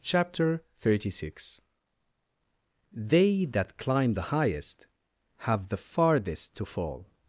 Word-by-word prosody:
CHAPTER 170 -2 +1 0.2
thirty 100 -7 0
six - - -5 1.3
They 185 - +4
that 105 - -2
climb 130 -4 +2
the 95 - -5
highest 145 - -1 0.5
have 110 -5 -1
the 100 -2 -3
farthest 145 - +1
to - - -6
fall. - - -7
130 Hz, 105 wpm, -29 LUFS, 100-165 Hz, 1.3 s, They